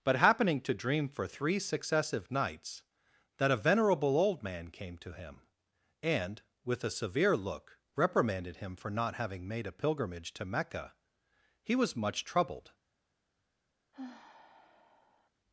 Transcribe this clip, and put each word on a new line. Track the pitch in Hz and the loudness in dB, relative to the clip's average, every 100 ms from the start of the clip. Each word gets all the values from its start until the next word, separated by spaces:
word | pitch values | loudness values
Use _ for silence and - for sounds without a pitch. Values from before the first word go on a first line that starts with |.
But | - | 2
happening | 131 180 226 202 143 | 6 6 6 4 2
to | - | 0
dream | 104 120 151 139 | -2 0 0 0
for | - 92 | -2 -4
three | - 143 196 | -2 -2 0
successive | - 151 - 156 151 120 85 | -2 -4 0 0 0 -4 -2
nights | 135 110 78 - - _ _ _ _ _ - | -2 -2 -6 -14 -16 _ _ _ _ _ 0
that | 139 | 2
a | 123 | 4
venerable | 123 208 214 165 143 139 | 4 4 4 4 4 4
old | 202 175 | 2 0
man | 104 90 82 | -6 -6 -10
came | - 92 87 | -10 -12 -10
to | 92 | -12
him, | 85 82 67 _ _ _ _ _ _ | -12 -14 -16 _ _ _ _ _ _
and, | 160 139 90 107 _ _ | 0 0 -2 -8 _ _
with | 123 120 | -4 -2
a | 110 | -2
severe | - 104 110 202 | -4 -2 2 2
look, | 143 95 76 - - _ | 2 -2 -6 -10 -20 _
reprimanded | - 175 190 120 95 90 - | 0 2 4 2 0 -6 -8
him | 98 | -8
for | 90 110 | -8 -4
not | 104 117 | -2 -2
having | 98 110 95 92 | -2 -6 -6 -6
made | 113 104 | -6 -6
a | |
pilgrimage | - 147 151 104 87 82 | -2 -2 0 -4 -6 -12
to | - | -10
Mecca, | 95 117 160 90 - _ _ _ _ _ _ _ | -6 -4 -4 -8 -10 _ _ _ _ _ _ _
he | - | -2
was | 254 233 | 0 0
much | 120 104 101 | 0 -2 -2
troubled. | - 175 - 65 - _ _ _ _ _ _ _ _ _ _ _ _ - 254 240 - - - - - _ _ _ _ _ _ _ _ | 0 0 0 -4 -14 _ _ _ _ _ _ _ _ _ _ _ _ -14 -14 -14 -20 -20 -20 -20 -20 _ _ _ _ _ _ _ _